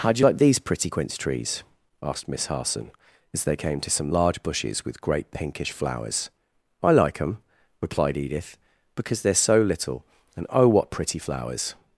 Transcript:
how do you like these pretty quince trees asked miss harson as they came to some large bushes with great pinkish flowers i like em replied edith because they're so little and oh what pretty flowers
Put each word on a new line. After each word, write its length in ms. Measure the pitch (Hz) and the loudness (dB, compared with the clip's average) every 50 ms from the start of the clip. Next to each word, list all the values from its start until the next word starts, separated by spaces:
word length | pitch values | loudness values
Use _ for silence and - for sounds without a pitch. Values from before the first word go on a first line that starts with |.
how 100 | - 113 | 2 2
do 60 | 113 | 4
you 80 | 117 | 6
like 140 | 131 131 85 | 4 4 6
these 240 | - 147 143 127 - | 6 4 4 4 2
pretty 300 | _ - 90 - - 85 | _ -2 -2 -2 -2 -4
quince 280 | - - 73 - - | -2 -4 -4 -4 -6
trees 460 | - - 78 65 60 57 - - - - _ _ _ _ _ _ _ | -6 -4 -4 -2 -2 -4 -6 -8 -10 -12 _ _ _ _ _ _ _
asked 260 | - 73 69 - - - | -8 -6 -6 -6 -6 -8
miss 180 | 67 - - - | -6 -6 -4 -4
harson 420 | 76 65 64 - - - 57 - _ _ _ _ _ _ _ _ | -4 -4 -4 -4 -6 -6 -8 -12 _ _ _ _ _ _ _ _
as 120 | - - - | -8 -4 -2
they 120 | - 76 | -2 -2
came 240 | - - 80 76 71 | 0 -2 -2 -2 -2
to 160 | - - - | -2 -4 -4
some 160 | - 76 71 | -2 -2 0
large 320 | 82 87 87 87 85 - | 2 4 4 2 2 0
bushes 420 | - 80 73 - - 55 52 - - | -6 -6 -4 -4 -6 -4 -6 -6 -8
with 160 | - - - | -8 -10 -6
great 300 | - 80 76 73 71 _ | -2 -2 -2 -2 -2 _
pinkish 400 | - - 80 73 - - 73 - | -10 -8 -8 -8 -6 -6 -8 -8
flowers 640 | - - 76 69 64 58 55 55 - - - - _ _ _ _ _ _ _ _ _ _ | -6 -4 -4 -4 -4 -6 -6 -6 -6 -6 -6 -8 _ _ _ _ _ _ _ _ _ _
i 80 | - - | 4 6
like 320 | 165 131 85 71 - - | 6 6 6 4 2 -2
em 200 | 76 76 110 - _ _ _ _ _ _ _ _ | -4 -4 -4 -6 _ _ _ _ _ _ _ _
replied 380 | - 90 - - 76 71 67 | -8 -4 0 0 0 2 0
edith 400 | 71 71 67 73 78 - - - _ _ _ _ _ _ _ _ | -2 -4 -4 -4 -6 -6 -8 -20 _ _ _ _ _ _ _ _
because 260 | - - - 120 110 | -8 -4 -4 -4 0
they're 180 | - 101 95 - | 0 2 2 2
so 220 | - - 110 110 | 2 4 4 4
little 420 | 110 98 82 - - 71 64 62 _ _ _ _ _ _ _ | 4 2 0 -2 -4 -6 -8 -8 _ _ _ _ _ _ _
and 120 | - 87 - | -10 -10 0
oh 180 | - 131 127 | 4 6 6
what 220 | 123 107 98 - _ | 8 6 4 2 _
pretty 300 | - - 78 - - 78 | -6 -6 -4 -4 -6 -6
flowers 560 | - - 71 65 62 60 62 57 - - - _ _ _ _ | -6 -6 -6 -6 -6 -8 -8 -8 -8 -10 -10 _ _ _ _